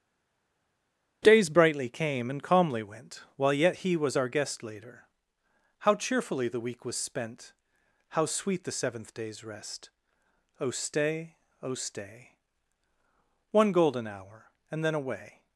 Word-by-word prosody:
Days 215 -3 +9
brightly 155 -5 +5
came 135 -4 -3
and 140 0 -7
calmly 170 -11 +3
went, 110 +2 -17
While 140 0 +2
yet 170 +5 +3
he 185 -3 -1
was 150 -1 -1
our 130 -3 +1
guest; 140 0 -3
later 115 +2 -15 0.7
How 210 - +4
cheerfully 210 - -2
the 120 - -6
week 120 +1 -9
was 120 - -6
spent! 120 -3 -6 0.6
How 160 -1 0
sweet 185 +3 -3
the - - -7
seventh 120 -4 -5
day's 110 -1 -10
rest! 105 -1 -12 0.7
Oh - - -3
stay, 160 +2 -3 0.3
oh 130 -1 -6
stay. 110 +2 -10 1.1
One 215 -1 +5
golden 145 - +2
hour, 100 +2 -16 0.3
and 155 +1 -5
then 155 0 +1
away. 135 -4 -8
135 Hz, 135 wpm, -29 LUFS, 115-160 Hz, 1.1 s, Days